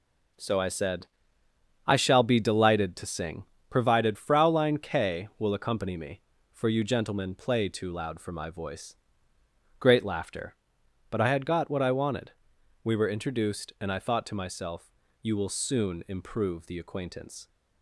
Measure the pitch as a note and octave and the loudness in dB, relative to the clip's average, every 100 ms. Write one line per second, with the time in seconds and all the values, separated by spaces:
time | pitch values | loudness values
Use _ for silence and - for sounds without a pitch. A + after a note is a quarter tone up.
0 | _ _ _ _ - F#2+ F#2 - G2 F2+ | _ _ _ _ -2 0 0 -2 -2 -2
1 | - _ _ _ _ _ _ _ - C#3+ | -8 _ _ _ _ _ _ _ 2 2
2 | - C3 A#2 B2 A2 G#2+ A2 G#2+ G2 F2 | 6 6 6 4 4 6 6 6 2 -4
3 | - - F2+ - - _ _ C3 A#2 A#2 | -10 -6 -6 -8 -14 _ _ 0 4 4
4 | A2+ G#2 - D3 E3 D#3+ D3+ D3 - C#3+ | 2 -2 2 4 4 4 0 -2 -2 0
5 | G2+ E2+ G#2 _ G#2+ G2+ - A2+ F#2+ F2 | 0 -2 -8 _ -2 0 -2 -2 -4 -6
6 | D2 G#2 _ _ _ - A2+ A2+ G#2 B2 | -10 -14 _ _ _ -2 0 2 2 0
7 | G#2+ G2+ F#2+ F#2+ - A#2+ G2 - F#2 E2+ | 0 -4 -6 -6 -2 0 0 -4 -8 -6
8 | E2 E2 - E2+ D#2+ E2 D#2 C#2+ - - | -8 -10 -12 -10 -10 -10 -10 -10 -16 -20
9 | _ _ _ _ _ _ _ _ C3 B2 | _ _ _ _ _ _ _ _ 6 6
10 | G2+ E2 - D#2+ - _ _ _ _ _ | 4 -6 -8 -12 -14 _ _ _ _ _
11 | _ A2 A#2+ C#3 C3+ E3 D3 C#3+ C3 C3 | _ 0 2 2 0 -2 0 0 0 0
12 | C#3+ A#2 - _ _ _ _ _ A2+ A2 | -2 -4 -10 _ _ _ _ _ -2 2
13 | G#2+ G#2 C#3+ A#2+ G#2+ G2+ - _ G2+ F#2+ | 2 0 -2 0 0 -2 -10 _ -4 -4
14 | - A#2 - G#2 F#2 - F2+ E2+ _ _ | -2 -2 -2 -8 -6 -8 -8 -10 _ _
15 | _ _ A2+ G#2 G2 - - C3+ G2+ E2+ | _ _ -4 -2 -2 -4 -2 0 0 -4
16 | - F#2+ - A#2+ G2 E2+ - F2 - G2 | -8 -10 -8 -2 -2 -4 -8 -10 -8 -8
17 | F2+ - - - - _ _ _ | -8 -10 -14 -18 -20 _ _ _